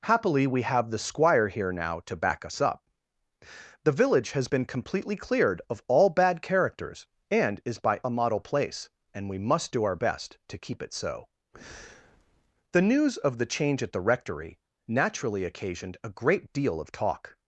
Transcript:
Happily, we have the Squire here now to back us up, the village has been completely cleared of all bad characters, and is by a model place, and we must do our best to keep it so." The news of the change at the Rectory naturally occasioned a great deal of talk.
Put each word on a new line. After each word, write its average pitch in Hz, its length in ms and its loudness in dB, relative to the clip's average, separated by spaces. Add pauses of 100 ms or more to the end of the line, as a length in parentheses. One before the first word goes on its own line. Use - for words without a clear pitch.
Happily, 185 440 2
we 127 160 0
have 120 260 0
the 110 80 -2
Squire 143 500 2
here 95 240 -2
now 85 300 -4
to - 140 -8
back 90 280 -2
us - 160 -12
up, - 240 0 (1000)
the 151 80 6
village 170 400 4
has 131 160 0
been 131 200 0
completely 190 520 -4
cleared 135 520 0
of 110 200 -6
all 165 200 8
bad 180 320 4
characters, - 640 -2 (240)
and 143 360 0
is 117 140 -6
by 104 240 2
a 123 80 -2
model 117 280 0
place, - 520 -4 (200)
and 98 160 -8
we 95 120 -6
must 135 320 0
do 113 140 0
our 95 100 0
best - 420 -4 (120)
to - 100 -12
keep - 240 -10
it - 100 -12
so." - 360 -8 (1400)
The 175 100 6
news 269 340 4
of 123 220 0
the 120 80 0
change 143 340 0
at 110 100 -4
the 95 100 -4
Rectory 90 580 -2 (280)
naturally 117 580 -2
occasioned 90 580 -8
a 107 80 -10
great 151 420 -2
deal 120 260 -2
of 76 120 -10
talk. - 460 -4 (120)